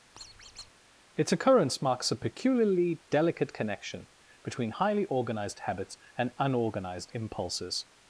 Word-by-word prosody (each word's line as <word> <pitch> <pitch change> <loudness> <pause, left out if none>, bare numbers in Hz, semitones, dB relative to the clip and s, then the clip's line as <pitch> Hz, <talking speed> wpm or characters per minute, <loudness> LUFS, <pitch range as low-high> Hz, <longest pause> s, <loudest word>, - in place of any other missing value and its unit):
Its - - +1
occurrence 245 - +5
marks 125 -2 +1
a - - 0
peculiarly 195 - +2
delicate 150 0 +2
connection 105 -3 -6 0.3
between 115 -3 -4
highly 200 - +1
organized 120 -6 -3
habits - - -6 0.2
and 120 0 -1
unorganized 110 -9 -1
impulses. 110 -3 -4
130 Hz, 105 wpm, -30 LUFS, 110-175 Hz, 0.3 s, occurrence